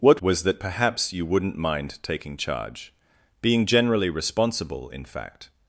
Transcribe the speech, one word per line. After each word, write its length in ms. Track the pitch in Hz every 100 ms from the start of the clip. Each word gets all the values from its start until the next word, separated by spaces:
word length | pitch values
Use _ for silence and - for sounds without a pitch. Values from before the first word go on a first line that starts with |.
What 180 | 123 156
was 220 | 92 85
that 180 | 90 92
perhaps 520 | 98 98 120 117 -
you 120 | 92
wouldn't 320 | 82 95 95 80
mind 420 | 80 73 71 -
taking 340 | - 78 73 71
charge, 560 | - 62 53 - - _ _ _ _ _
being 240 | 117 117
generally 440 | 104 120 120 110 92
responsible, 800 | 78 - - 117 - 80 65 64
in 120 | 67
fact. 460 | 67 - 50 _ - _